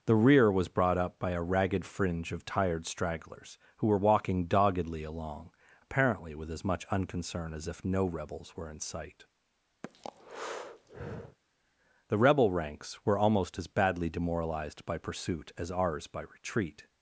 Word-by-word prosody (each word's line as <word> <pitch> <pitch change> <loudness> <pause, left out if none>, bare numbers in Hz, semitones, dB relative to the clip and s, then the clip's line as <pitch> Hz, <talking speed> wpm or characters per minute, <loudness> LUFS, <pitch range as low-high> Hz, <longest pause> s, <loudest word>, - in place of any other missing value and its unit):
The 115 - +7
rear 115 0 +9
was 95 -3 +1
brought 90 +1 +2
up 90 0 -2
by 90 - -2
a 85 -1 -2
ragged 95 0 +1
fringe 85 -4 -3
of 85 - -8
tired 85 -5 -1
stragglers 85 -3 -6 0.2
who 115 - 0
were 105 -2 +4
walking 95 -3 +3
doggedly 90 -5 +2
along, 80 +1 -10 0.3
apparently 110 - +1
with 80 +2 -11
as 80 -2 -9
much 90 -3 -2
unconcern 90 -4 -4
as 80 +1 -9
if 85 +2 -9
no 95 0 +1
rebels 80 -5 -8
were 80 - -10
in 75 0 -15
sight. - - -9 2.8
The 105 - +1
rebel 135 -3 +7
ranks 75 -4 -6
were 100 -1 +4
almost 105 -3 +2
as 90 -3 -7
badly 95 -4 +1
demoralized 80 -2 -4
by - - -4
pursuit - - -6
as 85 +1 -6
ours 90 -4 -2
by - - -9
retreat. - - -6
90 Hz, 150 wpm, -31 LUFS, 80-95 Hz, 2.8 s, rear